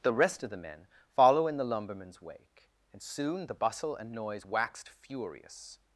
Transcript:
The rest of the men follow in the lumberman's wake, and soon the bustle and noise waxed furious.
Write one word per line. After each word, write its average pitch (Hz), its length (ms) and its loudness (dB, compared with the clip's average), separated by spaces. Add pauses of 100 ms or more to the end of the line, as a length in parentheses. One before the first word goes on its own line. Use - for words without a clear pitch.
The 123 100 4
rest 160 280 4
of 120 80 -8
the 98 80 -8
men 80 300 -12 (200)
follow 139 400 8
in 151 100 -2
the 139 60 -2
lumberman's 101 580 -6
wake, - 500 -20 (200)
and 101 120 -18
soon 160 420 -4
the 120 80 -10
bustle 120 420 -2
and 113 160 -10
noise 104 360 -8
waxed 110 440 -2
furious. - 920 -12 (160)